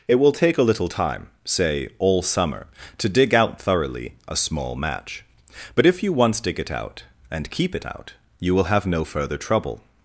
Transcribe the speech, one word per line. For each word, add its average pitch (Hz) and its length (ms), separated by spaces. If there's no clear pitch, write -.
It 123 80
will 139 160
take 165 260
a 139 60
little 107 240
time, 65 420
say 76 540
all 92 240
summer, 85 460
to 110 120
dig 120 240
out 117 260
thoroughly 67 540
a 78 80
small 65 400
match; 69 500
but 127 120
if 180 180
you 196 80
once 120 280
dig 85 200
it 73 100
out, 55 320
and 78 180
keep 180 240
it - 140
out, - 260
you 90 160
will 95 100
have 101 220
no 82 200
further 73 320
trouble. 71 480